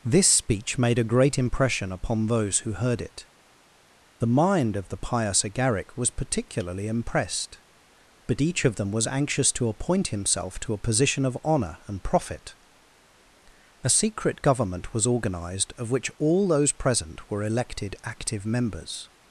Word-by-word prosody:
This 170 +10 +6
speech 120 +2 +4
made 120 -1 +3
a 115 -2 0
great 130 +3 +4
impression 120 -5 0
upon 110 +5 -3
those 110 -4 +2
who 110 - -6
heard 120 +4 -2
it. - - -13 0.9
The 120 - -1
mind 145 - +3
of 100 -3 -7
the 95 - -9
pious 105 -2 +1
Agaric 110 -1 -2
was 120 -1 +2
particularly 110 - -5
impressed. 115 +1 -3 0.6
But - - -2
each 155 +1 +1
of 120 -9 +2
them 100 -2 -3
was 110 +1 +1
anxious 140 0 +2
to 120 - -1
appoint 175 - -1
himself 100 -2 -1
to 115 - -4
a 100 -2 -8
position 135 +5 +3
of 130 +1 -1
honour 120 - 0
and 100 -3 -10
profit. - - -3 1.3
A 130 - 0
secret 215 - +3
government 95 - 0
was 115 -2 +2
organised 95 -6 -2
of 120 -1 -7
which 135 -4 0
all 170 +7 +3
those 145 -4 +4
present 110 - -2
were 105 0 -4
elected 110 -3 -4
active 105 -3 -6
members. 110 -7 -4
115 Hz, 155 wpm, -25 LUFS, 100-135 Hz, 1.3 s, This